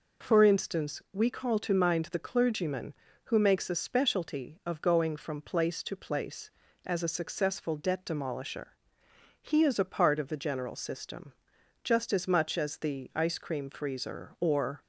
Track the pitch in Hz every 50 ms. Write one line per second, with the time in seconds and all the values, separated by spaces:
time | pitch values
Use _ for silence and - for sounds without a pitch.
0 | _ _ _ _ - - 226 214 214 208 202 196 - - - 165 151 147 - -
1 | _ _ - 190 220 247 - - - 247 226 208 - - 196 190 180 175 170 165
2 | 160 - - 165 - - - 247 247 247 214 - 180 151 139 123 127 - - _
3 | _ _ _ _ _ - 226 214 208 202 196 185 - - 175 - - - - 254
4 | 285 254 - 190 170 - - 139 123 - 156 - _ 170 165 151 - 175 175 165
5 | 165 160 151 151 - - 151 147 - - - 170 165 165 165 - - - 196 -
6 | - - 147 143 101 - - - - - _ _ _ _ _ _ _ - 180 165
7 | 170 165 - - 170 - - - 202 190 185 - - 170 156 151 - 180 185 185
8 | _ - 160 147 139 131 123 127 131 - - - - _ _ _ _ _ _ _
9 | _ _ _ - - _ _ _ _ - - 302 320 294 233 - 185 - - -
10 | 180 156 147 151 139 139 156 139 - 151 139 131 127 120 131 - - - 135 -
11 | - - 113 - - 139 _ _ _ _ _ _ _ _ _ _ _ - 233 233
12 | 226 - 208 180 - 185 180 170 156 - - 175 151 147 - - - 151 139 135
13 | 127 - _ 160 160 170 - - - - 170 147 139 139 - - 147 139 135 127
14 | - 113 104 - 104 - - _ 180 165 147 143 127 127 147 - _